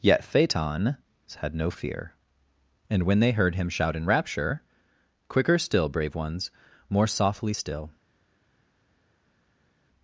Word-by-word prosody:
Yet - - +6
Phaeton 80 - +2 0.4
had 75 0 -5
no 80 +1 -1
fear, - - -8 0.7
and 100 -4 +2
when 100 +3 +4
they 120 +2 +6
heard 95 -7 +2
him 90 -2 -2
shout 80 -1 0
in 80 0 -5
rapture, - - +1 0.6
"Quicker 165 +6 +4
still, 105 - +1
brave 75 0 -3
ones! 80 +4 -5 0.4
more 105 +2 +4
softly 105 0 0
still!" 75 -6 -5
90 Hz, 120 wpm, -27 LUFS, 80-105 Hz, 0.7 s, Yet